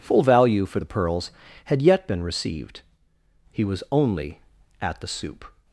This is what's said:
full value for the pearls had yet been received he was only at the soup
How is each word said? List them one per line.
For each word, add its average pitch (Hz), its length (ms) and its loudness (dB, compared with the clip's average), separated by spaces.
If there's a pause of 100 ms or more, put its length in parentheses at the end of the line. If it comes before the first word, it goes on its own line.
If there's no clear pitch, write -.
full - 220 2
value 123 420 4
for 101 140 -6
the - 80 -4
pearls 87 460 -4 (340)
had 139 180 -2
yet 185 240 4
been 87 160 -4
received 85 600 -8 (680)
he 110 140 -4
was 95 260 -4
only 104 500 -2 (400)
at 85 200 -6
the 90 80 -12
soup - 360 -12 (280)